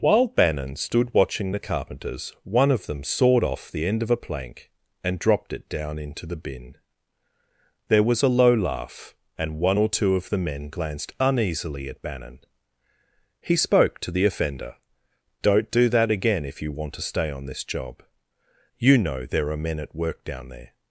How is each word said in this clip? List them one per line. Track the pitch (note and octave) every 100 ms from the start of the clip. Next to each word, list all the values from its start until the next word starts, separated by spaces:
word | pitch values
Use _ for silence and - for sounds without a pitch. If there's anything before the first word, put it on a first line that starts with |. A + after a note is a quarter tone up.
While | D3 G#3+
Bannon | B3+ - E2+ D2 C2+ C#2
stood | - A#2 B2
watching | G2+ F#2+ - F#2+
the | G2
carpenters, | - D#2 B1+ C#2 C#2 B1 - _
one | - A2 C#3
of | B2 -
them | D2
sawed | C#2 - B2+ B2+
off | D#2 C2 -
the | D#2+ E2+
end | A2
of | A2
a | A#2+
plank | - D2 B1+ - - _ _ _
and | F2+ F2+
dropped | A2 G#2 _
it | - -
down | D#2 D2+ D#2
into | D2 C#2+ E2
the | E2
bin. | D2+ B1+ B1+ C2 _ _ _ _ _ _ _ _ _ _ _
There | G#2+
was | G#2+ A#2
a | C3
low | B2 B2
laugh, | A#2+ E2 B1+ A#1+ - - _ _ -
and | D#2+ D#2
one | F2+
or | G2 G#2+
two | - G2+
of | F#2 -
the | G2
men | E2+ C#2+ D2
glanced | F2 D#2 D2+ - _
uneasily | C3 C3 G2+ D#2+ E2 C#2+ C2+
at | -
Bannon. | D#2+ C2+ A#1+ B1 _ _ _ _ _ _ _ _ _ _
He | -
spoke | E3+ - G3 G2 -
to | -
the | F2
offender | G2 - D2 C#2 A#1+ - _ _ _ _ _ _
"Don't | G#2 G#2 A2
do | A#2+ A#2+
that | A#2 A2+
again | G2+ A2+ F#2+
if | C#2+ -
you | D#2
want | C#2+ D#2
to | - E2
stay | F#2+ D#2+
on | C#2 C2+
this | C2+
job. | - D#2+ B1+ - _ _ _ _ _ _ _ _
You | A#2+ C3+
know | E2+ C2
there | B1+ E2 D2
are | D2+
men | D#2+ D#2
at | D2
work | D#2 E2 -
down | - C2 B1+
there." | B1 A#1+ _ _